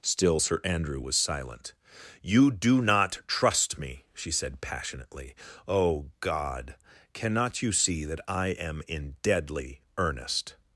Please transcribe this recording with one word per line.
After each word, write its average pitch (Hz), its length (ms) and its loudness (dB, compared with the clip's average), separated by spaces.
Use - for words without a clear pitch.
Still 82 400 4
Sir - 240 0
Andrew 80 360 0
was 65 180 -4
silent. 64 560 -4
"You 123 300 6
do 120 300 4
not 104 460 4
trust - 520 2
me," 65 340 -10
she - 180 -8
said 65 300 -4
passionately. 67 760 -10
"Oh, 85 440 2
God! 69 540 -4
cannot 113 500 -2
you 113 100 0
see 80 320 2
that 80 220 -4
I 92 220 0
am 78 380 -6
in 73 360 -8
deadly 76 580 0
earnest? 73 600 -2